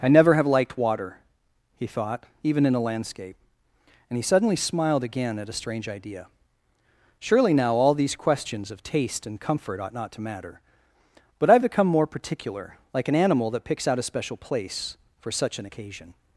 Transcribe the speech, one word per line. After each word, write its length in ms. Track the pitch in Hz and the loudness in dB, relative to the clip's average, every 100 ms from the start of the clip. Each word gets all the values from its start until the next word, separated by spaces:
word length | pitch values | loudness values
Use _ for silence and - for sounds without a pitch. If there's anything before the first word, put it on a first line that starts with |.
"I 40 | 131 | 8
never 260 | 156 160 | 8 8
have 140 | 156 143 | 4 4
liked 320 | 135 127 - | 0 0 -2
water," 400 | 117 107 92 - _ _ _ _ _ | -2 -2 -8 -14 _ _ _ _ _
he 100 | _ | _
thought, 400 | 120 - 107 120 _ _ | -10 -8 -8 -10 _ _
"even 240 | 151 147 | -2 2
in 80 | 139 | 2
a 60 | 127 | 2
landscape," 580 | 117 113 113 - 92 - _ _ _ _ _ _ _ | 0 -4 -8 -12 -16 -18 _ _ _ _ _ _ _
and 80 | 120 | -6
he 60 | |
suddenly 320 | 117 190 226 | 2 2 2
smiled 480 | 175 - 170 156 143 | 0 -2 -2 0 0
again 340 | 123 131 123 107 | -2 -6 -6 -6
at 120 | 104 | -8
a 40 | |
strange 340 | - - 113 107 | -10 -8 -8 -8
idea: 400 | 101 104 95 90 _ _ _ _ _ _ _ _ _ | -12 -12 -16 -16 _ _ _ _ _ _ _ _ _
"Surely 340 | - 226 233 | 2 4 6
now 220 | 147 120 | 4 2
all 180 | 117 135 | 4 4
these 220 | 147 139 | 4 -2
questions 560 | - - 139 - 110 101 | 0 0 0 -2 -10 -10
of 100 | 104 | -14
taste 460 | - 156 123 - 110 | -4 -2 -2 -6 -10
and 120 | 104 | -8
comfort 400 | - 151 - 95 | -4 -4 -4 -8
ought 140 | 95 | -8
not 180 | 117 104 | -10 -12
to 80 | - | -10
matter, 400 | 110 101 87 - _ _ _ _ _ _ _ _ | -10 -10 -14 -20 _ _ _ _ _ _ _ _
but 140 | 151 | 6
I've 100 | 240 | 6
become 260 | 240 - 190 | 6 2 2
more 200 | 160 156 | 4 0
particular, 720 | - - 160 117 98 82 - _ | -4 -10 -8 -8 -10 -14 -20 _
like 160 | 131 127 | -4 0
an 60 | 151 | 2
animal 340 | 190 143 113 | 4 2 0
that 160 | 117 - | -6 -4
picks 200 | 156 147 | -2 0
out 120 | 123 | -2
a 60 | |
special 320 | - 123 - 113 | -4 -6 -8 -12
place... 600 | - 131 95 - - - _ _ | -6 -6 -4 -10 -10 -14 _ _
for 120 | - | -10
such 260 | - 127 - | -4 -4 -4
an 80 | |
occasion. 500 | 101 - 104 101 82 - _ | -12 -14 -14 -16 -20 -20 _